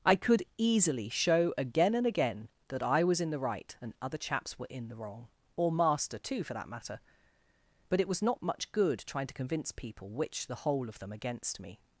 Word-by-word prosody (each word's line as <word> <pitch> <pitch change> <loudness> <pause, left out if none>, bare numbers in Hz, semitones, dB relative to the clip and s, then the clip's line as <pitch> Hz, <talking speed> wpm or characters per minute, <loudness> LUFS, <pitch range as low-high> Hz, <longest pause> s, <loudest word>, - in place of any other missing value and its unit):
I 185 - +9
could 230 +5 +4
easily 185 - +4
show 170 +6 +4
again 165 - +3
and 240 +1 +3
again 115 - 0 0.2
that 130 -1 -5
I 155 +5 +4
was 175 0 +4
in 165 - -1
the 150 - -2
right 115 -7 -4
and - - -9
other - - -5
chaps - - -3
were - - -9
in 125 -3 -9
the 120 - -12
wrong, 110 +1 -11 0.3
or 170 0 +2
master 160 -3 +2
too, 270 - -4
for - - -7
that - - -7
matter; - - -9 0.9
but 185 -1 +3
it 195 - +3
was 190 0 -1
not 240 +3 +1
much 170 - -3
good 205 -3 +2
trying 135 -1 -5
to - - -12
convince 145 +4 -3
people 110 -5 -12
which 140 +10 -3
the - - -6
whole 140 -5 -1
of 110 - -14
them 95 +1 -10
against 120 +3 -5
me. - - -15
155 Hz, 215 wpm, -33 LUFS, 120-180 Hz, 0.9 s, I